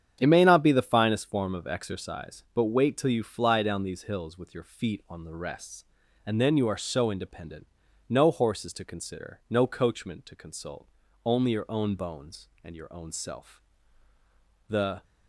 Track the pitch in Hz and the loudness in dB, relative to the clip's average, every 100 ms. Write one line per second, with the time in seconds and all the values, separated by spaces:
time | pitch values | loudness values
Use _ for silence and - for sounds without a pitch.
0 | _ _ 131 170 185 170 151 131 - 117 | _ _ 6 8 8 8 6 4 4 4
1 | 113 107 - 101 95 90 - 90 - 95 | 4 0 -2 -4 -2 -6 -6 -8 -8 -10
2 | - 87 - - _ - 113 120 143 131 | -8 -10 -12 -18 _ -2 2 2 2 0
3 | 135 117 110 - 117 113 104 101 98 92 | -2 -2 -4 0 2 4 2 0 -4 -6
4 | - 98 82 90 85 85 - - 120 101 | -6 -6 -8 -14 -14 -14 -16 -6 -4 -4
5 | _ 85 82 82 87 - - - _ _ | _ -14 -12 -10 -8 -10 -16 -20 _ _
6 | _ _ - 110 131 156 117 98 - 135 | _ _ -4 0 2 4 2 -2 -4 -2
7 | 117 95 90 - 82 78 - _ _ _ | 0 -2 -8 -14 -16 -16 -20 _ _ _
8 | _ 120 160 - 120 101 87 - 92 85 | _ 4 4 4 0 0 -8 -12 -12 -12
9 | - - - - _ 117 127 - 120 - | -12 -12 -14 -18 _ 2 2 2 -2 0
10 | 95 67 - - 78 - 76 71 - _ | -12 -14 -18 -20 -16 -14 -12 -14 -18 _
11 | _ _ 117 120 127 107 - 110 104 98 | _ _ 0 2 2 0 -2 -2 -2 -2
12 | 87 78 73 - - _ 82 82 78 87 | -6 -10 -16 -20 -20 _ -16 -16 -14 -14
13 | 82 - - 64 - _ _ _ _ _ | -12 -10 -10 -12 -16 _ _ _ _ _
14 | _ _ _ _ _ _ _ 104 98 95 | _ _ _ _ _ _ _ -2 -2 -6
15 | _ _ | _ _